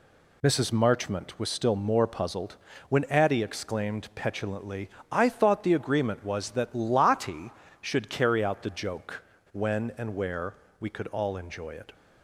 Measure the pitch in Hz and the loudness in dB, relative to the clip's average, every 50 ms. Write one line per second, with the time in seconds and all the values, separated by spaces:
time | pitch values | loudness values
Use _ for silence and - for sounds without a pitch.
0 | _ _ _ _ _ _ _ _ - 139 - - 117 - 117 110 113 120 123 120 | _ _ _ _ _ _ _ _ 2 2 4 4 0 2 2 4 6 6 4 4
1 | - - 101 87 - - - - 113 - - - - 120 107 98 101 104 110 117 | 2 -4 -4 -6 -6 -10 -8 -6 -6 -6 -4 0 2 2 2 2 0 2 4 4
2 | 117 110 - - 92 90 - 95 90 104 - - _ - - - - _ 135 139 | 2 2 0 -4 -4 -4 -4 -6 -8 -8 -12 -20 _ -20 -20 -20 -4 _ 0 0
3 | 143 - 139 147 156 151 143 120 107 101 - - - - 110 107 104 104 107 107 | 2 2 4 4 4 4 4 2 0 -2 -6 -10 -6 -4 -2 -2 -2 -2 -4 -6
4 | - - _ - - 110 - - - 101 98 95 95 101 98 95 101 - - - | -8 -10 _ -4 -4 -4 -4 -4 -6 -6 -6 -8 -8 -8 -8 -8 -8 -10 -14 -20
5 | - _ - 185 233 247 240 - 220 208 202 202 - 180 175 147 123 131 139 151 | -12 _ 2 2 2 2 4 4 4 4 4 4 4 2 2 2 4 2 2 2
6 | 139 113 98 - 101 101 101 104 98 - - 123 117 - - 120 110 113 123 131 | 2 0 -2 -4 -4 -4 -2 -2 -4 -2 -2 -2 -2 -2 -2 -4 0 2 4 6
7 | 151 214 262 - - - 85 76 87 113 - - - - - _ - - - 135 | 6 6 4 2 -2 -10 -10 -10 -12 -14 -18 -20 -20 -20 -20 _ -8 -2 -2 -2
8 | 113 - - - 131 117 117 110 104 101 101 - - 107 92 - - 98 90 82 | -2 -2 -2 2 2 4 4 2 2 0 -2 -4 -6 -8 -6 -4 -6 -6 -6 -6
9 | - - - - _ _ _ _ _ _ - 101 104 107 107 107 113 117 - - | -10 -12 -14 -14 _ _ _ _ _ _ -4 -2 0 0 0 0 -2 -4 -6 -6
10 | 120 110 101 95 98 90 87 85 87 95 - - _ _ _ _ - 107 - - | -8 -6 -4 -4 -4 -2 -2 -4 -6 -6 -8 -12 _ _ _ _ -8 -8 -6 -6
11 | 101 - - 110 104 101 95 92 87 87 - 90 82 80 76 80 - - - _ | -8 -6 -4 -2 -2 -2 -2 -4 -8 -10 -12 -10 -10 -10 -12 -12 -16 -18 -20 _
12 | _ _ _ _ | _ _ _ _